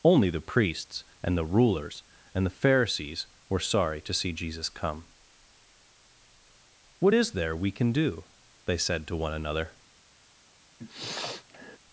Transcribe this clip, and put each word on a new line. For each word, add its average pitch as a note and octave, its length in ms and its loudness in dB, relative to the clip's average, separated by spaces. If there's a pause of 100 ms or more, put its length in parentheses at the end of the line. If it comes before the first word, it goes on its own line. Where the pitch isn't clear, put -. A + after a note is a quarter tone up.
Only D3+ 280 8
the D#2+ 100 -4
priests - 640 -2 (200)
and F2 140 2
the E2 80 0
rulers F2 580 2 (300)
and F#2+ 120 2
the F#2 120 -4
Pharisees A2 720 0 (220)
were F#2+ 100 0
sorry D#2+ 420 0
to - 120 -8
see F2 200 -4
Jesus D#2+ 380 -8
come. D#2 360 -6 (1900)
"What G3 160 6
is A#3 200 2
there E2 240 -2
we G2 140 -2
can A#2 220 0
do?" A#2 320 -2 (420)
they F2+ 100 0
said D#2+ 300 -2
to F2 100 -4
one D#2 160 -2
another. D#2 440 -4 (2250)